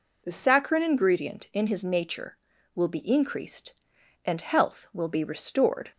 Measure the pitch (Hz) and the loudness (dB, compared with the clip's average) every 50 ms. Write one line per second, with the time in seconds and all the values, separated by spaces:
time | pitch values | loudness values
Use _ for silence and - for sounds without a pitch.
0 | _ _ _ _ _ 180 175 - - 262 262 277 277 - 311 320 330 330 302 247 | _ _ _ _ _ -6 -4 0 2 4 4 4 4 2 0 2 2 2 2 4
1 | 190 190 180 175 151 - - - - _ - 202 220 208 214 180 196 180 180 175 | 4 4 4 2 0 -8 -10 -12 -16 _ -4 -2 -2 -2 -2 -2 -2 0 0 -2
2 | 170 170 - - - - - _ _ _ _ _ _ _ _ 180 175 170 170 156 | -2 -2 -8 -8 -8 -14 -16 _ _ _ _ _ _ _ _ -2 -2 -2 -2 -6
3 | - - 247 302 285 - - - - - - - _ - _ _ _ _ _ _ | 0 2 2 2 2 0 -2 -8 -8 -8 -10 -12 _ -14 _ _ _ _ _ _
4 | _ _ _ _ _ - 165 165 - - - 320 - - - - - _ - 180 | _ _ _ _ _ -4 -4 -4 -4 0 2 2 2 2 0 -16 -20 _ -6 -6
5 | 170 165 165 156 156 147 151 - - - - 269 262 - - - - - _ | -6 -2 -2 -4 -4 -4 -6 -8 -8 -2 2 2 2 2 2 -2 -10 -12 _